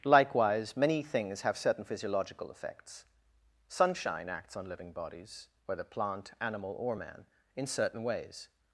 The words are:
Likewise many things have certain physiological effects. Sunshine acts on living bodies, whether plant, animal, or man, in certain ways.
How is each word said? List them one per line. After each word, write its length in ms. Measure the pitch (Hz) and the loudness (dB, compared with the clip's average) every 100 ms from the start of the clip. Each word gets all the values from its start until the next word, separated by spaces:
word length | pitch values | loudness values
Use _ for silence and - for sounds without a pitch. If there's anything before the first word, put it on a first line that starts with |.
Likewise 680 | 143 143 135 123 107 107 107 | 10 8 10 4 4 4 0
many 280 | 131 147 160 | 2 2 2
things 380 | - 120 98 98 | 0 -2 -2 -2
have 140 | 113 | -2
certain 280 | - 127 113 | 2 0 0
physiological 680 | 104 107 104 98 92 - - | -4 -4 0 0 -2 -8 -12
effects. 560 | - - - - - - _ _ _ _ _ _ | -8 -8 -10 -18 -18 -20 _ _ _ _ _ _
Sunshine 640 | - 180 180 - 80 87 | 4 4 4 -4 -4 -6
acts 280 | 85 - 104 | -8 -8 -10
on 100 | 92 | -8
living 240 | 87 87 | -10 -8
bodies, 580 | 85 80 82 104 - - _ - | -8 -8 -10 -14 -16 -18 _ -6
whether 160 | 90 | -6
plant, 480 | 87 - 104 98 101 - | -4 -2 -2 -2 -10 -6
animal, 340 | 113 107 98 - | -4 -4 -6 -4
or 180 | 123 | -4
man, 320 | 107 80 - - _ _ - | -4 -8 -14 -20 _ _ -8
in 100 | 135 | -4
certain 360 | - 104 113 | 0 0 0
ways. 460 | 117 101 69 - - _ _ | -2 -4 -6 -14 -18 _ _